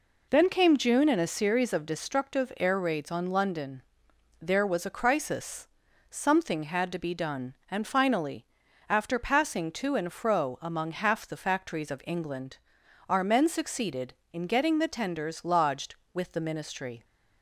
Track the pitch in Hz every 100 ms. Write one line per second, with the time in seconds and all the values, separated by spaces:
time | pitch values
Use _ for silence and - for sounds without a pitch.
0 | _ _ _ 285 370 370 359 285 240 247
1 | 302 208 165 - 208 240 247 170 156 156
2 | - 269 262 269 254 - 180 196 175 156
3 | - 170 180 190 196 160 135 131 _ _
4 | _ _ _ _ 165 196 208 175 196 -
5 | 240 294 - 135 - - - _ _ _
6 | _ - - 311 - 165 151 180 180 180
7 | 170 175 160 139 127 - _ 196 214 269
8 | 269 214 147 135 _ _ _ _ _ 214
9 | - 240 - 277 302 202 160 - 277 262
10 | 175 - 233 196 135 123 165 165 160 156
11 | 208 214 - - 196 185 - 160 151 135
12 | - 175 156 131 131 - _ _ _ -
13 | - 190 185 233 320 330 311 - 208 131
14 | 127 _ _ 170 175 233 320 311 320 240
15 | 196 165 151 160 170 175 151 135 - -
16 | _ 180 180 165 160 156 151 - 131 117
17 | _ _ _ _